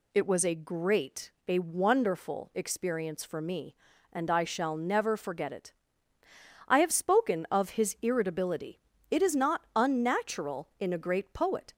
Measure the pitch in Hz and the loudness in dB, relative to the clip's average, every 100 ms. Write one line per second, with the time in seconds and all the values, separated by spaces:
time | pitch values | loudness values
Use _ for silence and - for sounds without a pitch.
0 | _ 202 185 185 185 165 156 170 175 214 | _ -2 2 2 0 -2 -6 -4 0 0
1 | 135 - - _ - 180 170 175 196 262 | 0 -12 -16 _ -2 -2 -2 0 2 4
2 | 226 180 - 143 - - 170 - 180 160 | 2 -2 -6 -10 -8 -8 -6 -4 -4 -4
3 | 160 151 - 160 160 180 135 _ _ _ | -6 -8 -8 -6 -6 -6 -8 _ _ _
4 | _ 175 165 170 170 - 160 156 170 208 | _ -6 0 0 0 -4 -4 -4 -2 0
5 | 220 214 - 165 143 127 - _ _ _ | 0 -4 -6 -6 -8 -8 -18 _ _ _
6 | _ _ _ - - - - 262 339 - | _ _ _ -20 -20 -20 2 4 4 2
7 | - 403 453 165 165 196 190 - 214 - | 6 4 6 -2 2 0 2 0 0 0
8 | 233 254 185 170 185 160 120 - _ _ | 0 2 0 0 -2 -2 -6 -16 _ _
9 | _ 302 370 294 269 330 _ 220 262 262 | _ 2 4 2 2 0 _ 0 2 2
10 | 240 359 - - 143 135 160 _ 190 175 | 2 0 -2 -6 -6 -6 -10 _ -4 -2
11 | 170 185 - - 359 339 - | -2 -2 -2 -4 -2 -2 -8